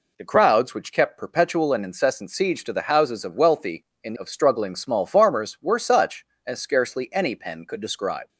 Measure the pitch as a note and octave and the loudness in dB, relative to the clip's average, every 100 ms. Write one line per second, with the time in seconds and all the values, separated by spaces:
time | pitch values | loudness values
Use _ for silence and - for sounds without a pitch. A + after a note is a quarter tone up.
0 | _ _ F#2 G#3 G3 A2+ B2+ A2 - - | _ _ 0 4 6 4 2 -8 -6 0
1 | C#3+ _ G2+ D#3+ F3 E3+ D3+ A#2 F#2+ F2+ | -2 _ -4 0 0 0 0 -2 -4 0
2 | C3+ - F#2+ - F#3+ D3 - F#2 - D3+ | -2 -2 -12 -2 -2 -2 -4 -6 0 2
3 | D3 A2 F#2+ F2 E3 D3+ G2 D#2+ _ _ | 2 -4 -8 2 2 4 -4 -10 _ _
4 | A2+ A2 F#2 - D3 A#2 G2+ F2 - A2 | -12 -12 -12 0 2 2 -4 -8 -4 -2
5 | F2+ F#3+ G#3+ A#2+ G#2 - D#3 A3+ - B3 | 2 4 6 2 -6 -8 -4 -2 2 2
6 | - - _ _ - A#2+ - C3 A#2+ C3 | 2 -4 _ _ -12 -10 -2 0 0 -4
7 | B2+ G3 F3 - F2+ E2 E2+ A2+ G#2 - | -4 -2 -2 -4 -10 -12 -12 -10 -8 -6
8 | F#2+ D2 - | -4 -6 -10